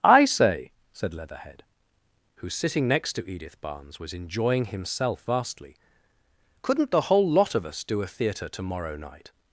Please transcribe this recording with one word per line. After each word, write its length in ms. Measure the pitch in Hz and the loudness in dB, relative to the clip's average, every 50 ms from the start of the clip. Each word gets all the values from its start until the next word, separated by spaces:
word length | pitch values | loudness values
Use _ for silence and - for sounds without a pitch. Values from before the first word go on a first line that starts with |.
| - | 10
I 220 | 180 240 277 294 | 10 10 10 8
say," 460 | 269 - - 135 101 87 67 62 - _ _ _ _ | 6 4 4 4 4 4 0 -8 -14 _ _ _ _
said 220 | _ - - 87 80 | _ -6 -6 -6 -6
Leatherhead, 500 | 80 80 76 73 - - 73 71 - _ _ _ _ _ _ _ _ _ _ _ _ _ _ _ | -8 -12 -12 -14 -16 -16 -18 -20 -20 _ _ _ _ _ _ _ _ _ _ _ _ _ _ _
who, 140 | - - 90 | -12 -10 -8
sitting 380 | - - - 160 - 156 135 | -6 -4 -4 -2 0 0 2
next 260 | 120 131 - - - - | 2 2 2 0 -4 -8
to 160 | - 87 90 | -8 -8 -8
Edith 300 | 95 87 80 78 - _ | -10 -10 -12 -14 -14 _
Barnes, 400 | - 76 73 73 71 73 76 - | -10 -10 -10 -10 -12 -18 -14 -14
was 140 | 85 80 90 | -12 -10 -10
enjoying 520 | 87 87 80 87 113 113 120 127 127 120 | -10 -10 -8 -4 -2 0 2 2 0 -2
himself 580 | 104 110 98 90 - - - 131 123 104 - _ | -4 -6 -8 -8 -8 -4 -2 -2 -2 -2 -4 _
vastly," 520 | - 123 127 127 - - - - 69 - _ _ _ _ _ _ _ _ _ _ _ _ _ _ _ _ _ | -2 -2 -2 -2 -6 -12 -14 -16 -20 -20 _ _ _ _ _ _ _ _ _ _ _ _ _ _ _ _ _
couldn't 300 | - - 262 285 302 - | -2 0 0 0 2 2
the 120 | - 160 - | 2 0 2
whole 260 | - 190 202 202 175 | 4 4 4 4 4
lot 260 | 147 180 202 - - | 4 4 2 4 0
of 100 | 110 82 | -4 -4
us 180 | 78 - - - | -4 -12 -12 -6
do 180 | - 110 101 | -4 -4 -4
a 60 | 101 | -4
theatre 420 | 92 - - 120 107 98 - 90 85 | -6 -4 -2 -2 -2 -2 -4 -8 -10
to 140 | - - 95 | -8 -8 -6
morrow 340 | 92 90 90 85 80 76 | -6 -6 -6 -6 -6 -8
night 340 | 73 76 71 71 76 - - _ _ _ _ | -10 -12 -14 -16 -18 -20 -20 _ _ _ _